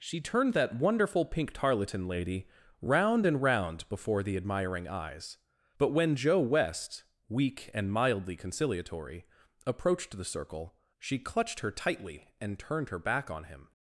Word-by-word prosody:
She 165 - -5
turned 240 - +2
that - - +3
wonderful 190 - +3
pink 155 -1 -3
tarlatan 100 -8 0
lady 90 +1 -4 0.3
round 200 - +5
and 145 -6 +4
round 95 -12 +2
before 100 0 -1
the 100 -1 -2
admiring 95 -2 -3
eyes; 90 -4 -8 0.4
but - - +4
when 160 0 +4
Joe 150 +8 +4
West, 125 -9 +1 0.2
weak 130 +3 -1
and 100 -3 -2
mildly 100 -6 +1
conciliatory, 90 - -4 0.4
approached 180 - 0
the 90 - -7
circle, 80 +1 -8 0.2
she 135 -1 -3
clutched 230 - -2
her 105 - -3
tightly 95 - -4
and 100 -2 -6
turned 145 +8 -4
her 90 - -4
back 85 - -1
on - - -8
him. - - -19
110 Hz, 150 wpm, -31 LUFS, 95-155 Hz, 0.4 s, round